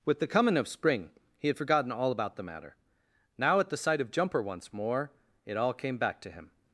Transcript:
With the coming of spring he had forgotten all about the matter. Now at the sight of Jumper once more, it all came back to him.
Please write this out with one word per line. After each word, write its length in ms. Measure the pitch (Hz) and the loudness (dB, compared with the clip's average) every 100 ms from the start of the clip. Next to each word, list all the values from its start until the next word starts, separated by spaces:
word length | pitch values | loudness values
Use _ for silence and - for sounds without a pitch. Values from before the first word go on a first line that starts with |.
With 160 | - 147 | 0 0
the 80 | 156 | 2
coming 300 | 214 240 165 | 4 4 2
of 100 | 113 | 0
spring 440 | - 160 120 85 _ _ _ | 0 0 0 -4 _ _ _
he 100 | 147 | -4
had 120 | 139 | -2
forgotten 340 | 147 151 127 | 2 2 2
all 180 | 117 131 | 0 0
about 280 | 113 104 - | 0 -4 -6
the 60 | |
matter. 340 | 90 80 73 _ _ _ _ _ _ - | -10 -10 -14 _ _ _ _ _ _ 0
Now 220 | 135 190 | 4 4
at 80 | 185 | 2
the 80 | 147 | -2
sight 240 | - 156 | 0 0
of 120 | 120 | 0
Jumper 300 | 156 185 143 | 0 0 0
once 300 | 101 90 - | -2 -8 -10
more, 400 | 104 107 123 143 _ _ _ - | -6 -2 -2 -4 _ _ _ -6
it 120 | 104 | 0
all 160 | 123 | 0
came 240 | 123 135 123 | -2 -6 0
back 240 | 113 - | -2 -2
to 100 | 98 | -14
him. 200 | 85 80 _ _ | -16 -18 _ _